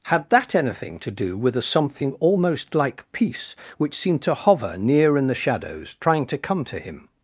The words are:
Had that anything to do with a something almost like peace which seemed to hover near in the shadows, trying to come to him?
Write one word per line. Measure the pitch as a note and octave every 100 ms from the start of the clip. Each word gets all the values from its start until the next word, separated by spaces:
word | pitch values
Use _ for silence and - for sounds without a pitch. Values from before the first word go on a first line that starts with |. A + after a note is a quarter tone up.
Had | - E3 -
that | - -
anything | F#3 C3 - - E2
to | -
do | G2 F#2 F#2+
with | B2
a | B2
something | - D#3+ C#3+ - C#3
almost | B2+ D#3+ G3 F3+ D3 -
like | D#3 C#3 - -
peace | - A3+ - - - - -
which | D#3 -
seemed | F#3+ D#3
to | -
hover | D3 - F3 G2 F2+
near | A2 D3 D#3 C#3+
in | C3
the |
shadows, | B2 - A2+ E2 D#2 - -
trying | E3 D#3 B2+
to | C#3+
come | - F#3+ B2+
to | F2+
him? | F#2 D2 - _